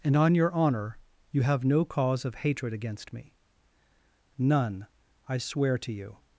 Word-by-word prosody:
"And 145 -2 +3
on 160 +3 +6
your 170 0 +4
honor, 125 -10 0 0.3
you 140 -2 +1
have 135 0 +1
no 145 +5 +4
cause 130 -4 -1
of 125 -4 -5
hatred 135 -5 -2
against 110 -1 -8
me?" - - -15 1.0
"None, 125 -7 +1 0.4
I 130 -1 -2
swear 130 +1 0
to 115 - -8
you." 100 +1 -11
130 Hz, 160 wpm, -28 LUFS, 115-145 Hz, 1.0 s, on